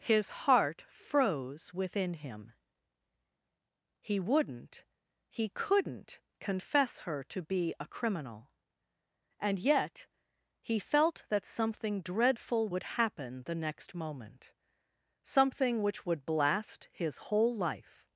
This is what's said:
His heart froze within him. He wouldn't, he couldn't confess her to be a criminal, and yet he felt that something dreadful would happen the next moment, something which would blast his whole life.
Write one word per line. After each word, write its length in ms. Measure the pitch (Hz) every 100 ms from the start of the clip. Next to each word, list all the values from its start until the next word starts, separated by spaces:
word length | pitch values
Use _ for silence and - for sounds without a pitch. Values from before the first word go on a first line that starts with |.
His 280 | - 214 202
heart 520 | - - 247 151 - -
froze 840 | - - 294 247 147 127 147 -
within 400 | 175 185 208 180
him. 380 | 160 147 107 110 _ _ _ _ _ _ _ _ _ _ _ _ _ _ _
He 200 | - 202
wouldn't, 640 | 180 294 196 120 143 - _ _ _ _ _
he 200 | - 220
couldn't 720 | - - 403 226 117 - - _ _
confess 640 | - 190 - 285 262 -
her 220 | - 147
to 180 | 135 196
be 320 | 165 190 170 -
a 60 |
criminal, 640 | 147 - 233 180 131 110 127 _ _ _ _ _ _ _ _ _
and 200 | 208 196
yet 480 | 214 294 156 - - _ _ _ _ _
he 200 | - 220
felt 480 | - 294 320 - -
that 140 | 208
something 560 | - - 226 214 214 202
dreadful 680 | 175 190 240 240 - 226 220
would 160 | 180
happen 640 | - - 233 - 127 127
the 100 | 127
next 400 | 165 156 - -
moment, 580 | 175 160 143 107 123 - _ _ _ _ _ _ _
something 580 | - 269 269 - 254 233
which 240 | 208 -
would 220 | 180 160 -
blast 640 | 160 143 185 - - -
his 240 | - 160 -
whole 380 | - 208 226
life. 500 | 233 170 104 - - _